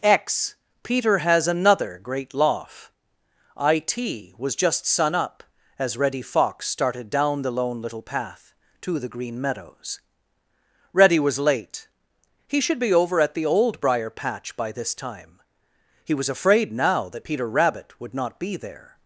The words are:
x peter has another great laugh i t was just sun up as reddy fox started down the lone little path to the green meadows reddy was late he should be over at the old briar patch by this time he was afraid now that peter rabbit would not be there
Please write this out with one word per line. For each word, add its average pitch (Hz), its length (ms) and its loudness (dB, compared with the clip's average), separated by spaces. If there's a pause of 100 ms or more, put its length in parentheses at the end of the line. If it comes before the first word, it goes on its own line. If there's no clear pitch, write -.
x - 520 2 (260)
peter 220 380 2
has 165 280 2
another 175 520 2
great 127 340 -6
laugh 135 560 -2 (640)
i 151 220 2
t 143 580 -6
was 123 200 -6
just - 320 -2
sun 156 260 0
up 170 300 -4 (340)
as 120 200 -4
reddy 135 260 0
fox 127 440 0
started 120 440 -4
down 143 320 0
the 127 80 -2
lone 123 320 -4
little 113 180 -8
path 113 540 -8 (260)
to 175 160 -4
the 120 120 -4
green 120 300 -8
meadows 127 600 -8 (920)
reddy 175 280 6
was 143 180 0
late 139 500 -2 (600)
he 285 120 -2
should 277 200 -2
be 226 140 2
over 175 280 4
at 147 140 2
the 160 100 -4
old 196 340 2
briar 120 300 0
patch - 480 -8
by 110 140 -4
this 117 240 -6
time 90 440 -14 (640)
he 160 120 0
was 135 140 -2
afraid 190 420 4
now 131 380 0
that 110 180 -12
peter 127 260 -4
rabbit 147 500 0
would 117 140 -10
not 127 260 -6
be 202 160 -6
there - 380 -12 (120)